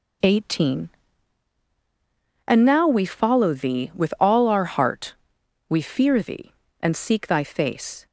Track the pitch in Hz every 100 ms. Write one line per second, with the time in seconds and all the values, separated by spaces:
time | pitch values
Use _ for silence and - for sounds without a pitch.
0 | _ _ 190 208 - - 147 139 165 _
1 | _ _ _ _ _ _ _ _ _ _
2 | _ _ _ _ - 233 247 294 330 226
3 | 185 - 226 254 190 135 135 127 127 -
4 | 160 - 190 233 240 208 175 - 131 -
5 | - _ _ _ _ _ _ 160 151 -
6 | 277 254 - - - _ _ _ 170 165
7 | - 220 - 160 143 - 139 - - -
8 | _